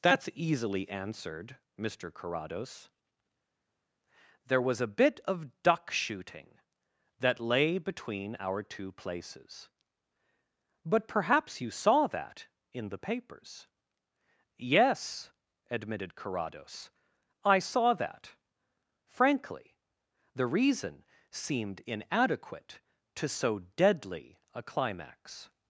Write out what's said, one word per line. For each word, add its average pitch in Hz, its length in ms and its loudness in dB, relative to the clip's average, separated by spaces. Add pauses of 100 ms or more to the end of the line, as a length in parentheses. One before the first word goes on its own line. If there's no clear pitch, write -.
That's - 320 4
easily 110 560 0
answered, 98 680 -8 (200)
Mister 104 320 -6
Carrados. 85 800 -8 (1600)
There 131 160 4
was 123 200 0
a 120 60 2
bit 233 380 4
of 165 380 -6
duck - 280 4
shooting - 680 -8 (640)
that 127 220 2
lay 139 380 2
between 107 600 -6
our 95 220 -2
two 95 280 -10
places. - 800 -12 (1120)
But 214 220 2
perhaps 220 540 2
you 120 100 -4
saw 269 380 4
that 76 400 -8 (240)
in 113 160 -8
the 98 100 -6
papers?" - 720 -10 (880)
"Yes," 180 760 4 (400)
admitted 107 460 -6
Carrados, 78 720 -8 (540)
"I 196 160 6
saw 240 340 4
that. - 400 -6 (720)
Frankly, - 680 0 (580)
the 127 120 0
reason 135 580 0 (260)
seemed 107 520 -4
inadequate 139 1000 -4 (360)
to 151 120 -2
so 113 320 0
deadly 92 800 0 (140)
a 117 80 -8
climax." - 880 -6 (200)